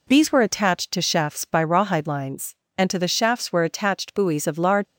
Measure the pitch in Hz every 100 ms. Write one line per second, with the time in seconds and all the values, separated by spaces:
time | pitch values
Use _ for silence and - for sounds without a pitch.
0 | _ 269 311 285 208 - 202 175 - 185
1 | 165 175 147 - - 165 160 175 202 170
2 | 156 143 135 147 - _ _ - 185 185
3 | 175 - 226 240 - 175 165 - 202 185
4 | - - 190 151 165 151 175 202 202